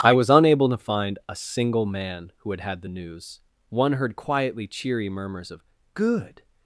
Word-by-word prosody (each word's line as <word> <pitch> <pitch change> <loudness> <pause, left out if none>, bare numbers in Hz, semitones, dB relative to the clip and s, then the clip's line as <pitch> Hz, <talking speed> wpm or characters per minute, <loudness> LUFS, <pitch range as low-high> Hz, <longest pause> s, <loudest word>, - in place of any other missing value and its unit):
I 115 +1 +10
was 125 +1 +4
unable 150 -2 +8
to 125 - -1
find 105 -2 -3
a - - -9
single 120 -2 -1
man 95 -3 -7
who 105 - -7
had 95 - -8
had 95 -1 -7
the 95 - -12
news. 85 -2 -13 0.3
One 130 +5 +2
heard 130 -5 -2
quietly 130 -7 -2
cheery 110 +1 -4
murmurs 95 -2 -9
of 85 -1 -17 0.3
"Good!" 225 +3 -2
105 Hz, 180 wpm, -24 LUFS, 95-130 Hz, 0.3 s, I